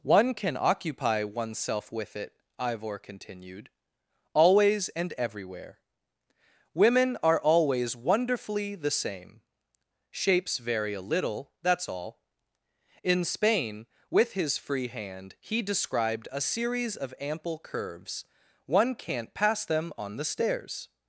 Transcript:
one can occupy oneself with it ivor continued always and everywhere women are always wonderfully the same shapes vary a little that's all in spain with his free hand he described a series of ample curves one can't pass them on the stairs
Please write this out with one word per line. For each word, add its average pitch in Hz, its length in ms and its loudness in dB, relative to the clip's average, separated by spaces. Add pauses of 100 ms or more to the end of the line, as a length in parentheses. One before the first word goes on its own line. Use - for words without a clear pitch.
one 208 320 6
can 160 240 -2
occupy 127 640 0
oneself 110 680 -4
with 110 240 -6
it 104 200 -8 (220)
ivor 110 400 -4
continued 95 720 -14 (640)
always 202 560 6
and 170 240 -4
everywhere 92 680 -6 (960)
women 247 480 4
are 160 180 4
always 135 580 4
wonderfully 208 800 0
the 147 160 -2
same 95 500 -6 (680)
shapes - 480 0
vary 110 360 -2
a 95 80 -6
little 127 500 -2 (100)
that's 175 280 0
all 92 320 -8 (840)
in 180 220 2
spain 123 600 0 (220)
with 220 240 4
his 165 240 -2
free 131 300 -2
hand 95 540 -10
he 226 200 -2
described 113 720 -2
a 143 80 -4
series 240 560 -4
of 131 240 -6
ample 156 400 -4
curves 95 640 -8 (420)
one 226 300 2
can't 123 380 -6
pass 214 320 0
them 160 320 0
on 101 180 -6
the 147 100 -4
stairs - 640 -4 (220)